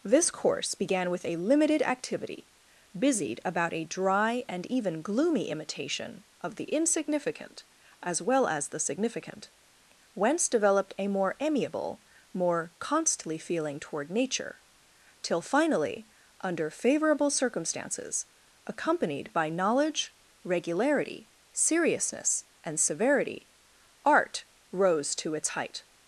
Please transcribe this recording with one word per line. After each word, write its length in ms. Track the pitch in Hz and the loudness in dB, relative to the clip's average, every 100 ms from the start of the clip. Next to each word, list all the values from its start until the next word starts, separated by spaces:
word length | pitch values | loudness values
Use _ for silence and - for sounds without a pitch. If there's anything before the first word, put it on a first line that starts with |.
This 280 | 196 269 - | 6 4 4
course 440 | - 185 - - | 2 0 0 -4
began 340 | - 185 185 180 | -4 -2 0 0
with 140 | 180 | -2
a 100 | - | -2
limited 460 | 170 185 294 302 311 | -2 4 6 6 4
activity, 680 | - 254 - 208 - - - _ _ - _ 180 | 2 -2 -4 -6 -6 -12 -16 _ _ -20 _ 0
busied 420 | 262 233 143 117 | 2 2 -2 -4
about 280 | - 175 170 | -2 0 -2
a 120 | 170 | -2
dry 580 | 160 185 190 196 220 247 - | -6 -2 2 4 2 0 -6
and 160 | 180 | -8
even 360 | 180 254 202 160 | -2 0 0 -4
gloomy 480 | 156 208 339 277 - | -2 2 2 2 -2
imitation 760 | 156 151 - - - - 185 - _ | -6 -8 -8 -6 -6 -6 -12 -20 _
of 140 | 175 | -10
the 100 | - | -8
insignificant 960 | - 294 330 330 302 294 - - - - - _ - - | -2 0 2 0 0 -2 -2 -6 -14 -16 -20 _ -20 -10
as 180 | 175 170 | -6 -2
well 260 | 175 262 240 | 2 2 2
as 220 | 151 - | -2 -4
the 100 | 160 | -4
significant, 720 | - - 233 - - - - - _ _ _ _ - | -4 -2 -2 -4 -12 -16 -20 -20 _ _ _ _ -16
whence 360 | - 214 330 - | 0 2 4 2
developed 440 | 240 202 196 196 - | 4 6 4 2 -4
a 100 | 196 | -2
more 280 | 196 190 - | 2 0 0
amiable, 600 | 302 285 147 101 73 - _ - - | 0 0 0 -4 -6 -8 _ -20 -10
more 400 | 185 180 170 165 _ | 0 2 2 -2 _
constantly 580 | - 302 320 - 175 160 | -2 0 0 -2 -4 -8
feeling 420 | - 170 151 143 | -4 -4 -2 -6
toward 300 | - 156 147 | -8 -8 -4
Nature, 540 | 202 262 - - - _ _ _ _ - - | -2 -2 -2 -8 -14 _ _ _ _ -20 -14
till 200 | - 170 | -2 -2
finally, 680 | - 277 330 202 135 226 - - - _ | 2 2 4 2 0 -4 -12 -20 -20 _
under 280 | 185 170 156 | -6 -4 -4
favorable 600 | - 240 302 311 302 285 | 0 2 4 4 2 2
circumstances, 960 | - 247 180 160 - - - - - - - - - | 2 0 -2 -4 -6 -6 -8 -4 -6 -6 -18 -20 -16
accompanied 680 | - - 311 339 180 139 - | -14 -6 -2 0 0 -4 -4
by 160 | 170 156 | -2 0
knowledge, 680 | 165 190 254 311 294 - - _ _ | 0 2 4 2 -2 -6 -12 _ _
regularity, 840 | 170 175 165 170 269 269 - - - _ _ | -4 -2 0 0 2 2 -2 -8 -16 _ _
seriousness, 920 | - - 330 294 120 - - - - - _ | 0 2 4 2 0 -2 -2 -2 -2 -6 _
and 160 | 175 156 | -8 -2
severity, 680 | - 156 240 277 165 - - _ _ _ - _ | 0 2 2 4 0 -6 -16 _ _ _ -20 _
art 420 | - 294 - - - _ _ | 4 4 4 -6 -12 _ _
rose 420 | 185 190 160 143 | 2 4 4 0
to 200 | - 175 | -4 -4
its 140 | 151 - | -2 -2
height. 380 | - 123 - - _ | -4 -6 -10 -18 _